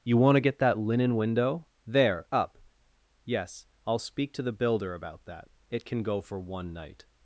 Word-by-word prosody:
"You 120 -1 +4
want 135 +3 +8
to 140 - +7
get 140 +1 +2
that 125 -5 +4
linen 120 +3 +2
window, 120 +8 0 0.2
there, 110 -8 +3
up." - - 0 0.7
"Yes, - - -5 0.2
I'll 115 +1 0
speak 140 +5 -5
to 140 - -5
the 125 -2 -3
builder 110 -5 -1
about 85 -1 -13
that. - - -16 0.2
It 120 -1 -5
can 120 -2 -4
go 105 -2 -2
for 100 -1 -10
one 90 -1 -9
night." 80 -3 -15
115 Hz, 190 wpm, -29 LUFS, 100-125 Hz, 0.7 s, want